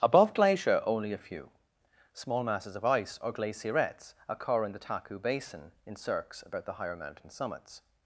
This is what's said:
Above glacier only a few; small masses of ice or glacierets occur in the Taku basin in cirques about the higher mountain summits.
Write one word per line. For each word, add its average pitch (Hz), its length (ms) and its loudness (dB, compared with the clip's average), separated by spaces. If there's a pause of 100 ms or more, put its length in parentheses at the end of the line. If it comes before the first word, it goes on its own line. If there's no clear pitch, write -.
Above 190 300 8
glacier 196 500 4
only 107 300 0
a 98 40 -4
few; 78 340 -12 (600)
small 123 320 -2
masses 101 320 -4
of 101 80 -6
ice 120 380 0
or 117 100 -4
glacierets 110 840 -4 (120)
occur 113 380 -2
in 101 60 -6
the 98 80 -12
Taku 101 400 -6
basin 110 540 -6 (120)
in 104 100 -12
cirques - 480 -6
about - 220 -8
the - 80 -8
higher 90 220 -6
mountain 76 340 -14
summits. - 540 -8 (220)